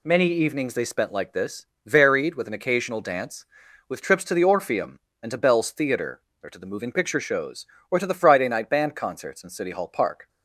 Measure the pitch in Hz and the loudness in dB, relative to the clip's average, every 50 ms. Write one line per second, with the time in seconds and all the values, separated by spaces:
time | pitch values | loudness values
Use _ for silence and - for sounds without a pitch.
0 | _ 151 170 180 180 175 170 170 156 147 135 139 131 123 - 123 120 - - - | _ 2 2 4 4 2 2 0 0 0 -2 -4 -6 -4 -4 -4 -4 -2 -2 -4
1 | 110 98 98 98 95 - _ 92 104 - - - - _ _ _ _ 107 107 151 | -4 -2 -2 -6 -6 -4 _ -4 -4 -4 -6 -16 -20 _ _ _ _ 4 6 6
2 | 143 139 135 135 143 170 - 127 110 104 107 101 - 131 123 120 120 - 117 110 | 8 8 6 2 0 -2 -4 -6 -8 -8 -8 -8 -2 0 0 0 0 -2 -6 -6
3 | 101 101 90 90 107 101 - - - _ _ - - - - _ _ _ 131 - | -6 -6 -6 -6 -6 -8 -12 -20 -20 _ _ -20 -20 -20 -20 _ _ _ -12 -10
4 | - - 196 185 - - 190 175 175 185 202 196 190 - 120 95 80 67 67 _ | 2 2 2 2 2 -2 0 2 4 4 2 2 0 -2 -2 -2 -2 -6 -12 _
5 | _ _ _ _ - 117 127 117 123 135 120 113 110 - - - 156 139 127 87 | _ _ _ _ -10 -10 -6 2 4 4 4 4 2 -2 -4 -4 -2 -2 0 -2
6 | 82 65 64 _ _ _ _ _ - - - 87 92 95 101 104 117 123 - 185 | -4 -8 -10 _ _ _ _ _ -20 -20 -18 -16 -14 -10 -10 -8 -8 -4 -4 -4
7 | 180 - - 143 - - 110 90 76 67 60 - - _ _ _ _ _ 180 175 | -4 -2 -4 -4 -4 -2 -4 -4 -4 -8 -12 -16 -20 _ _ _ _ _ -2 -2
8 | 196 180 180 - - 160 143 131 131 123 117 113 113 _ 143 147 151 151 - - | 0 -2 -2 6 8 8 8 8 6 2 0 -2 -2 _ 0 0 0 -2 -4 -6
9 | 120 98 85 - - 71 67 - - 90 - - 101 92 87 92 87 - - - | -6 -6 -6 -8 -12 -14 -14 -14 -18 -16 -10 -8 -8 -8 -6 -8 -8 -8 -2 0
10 | 123 85 78 _ - _ _ _ | 0 0 -2 _ -20 _ _ _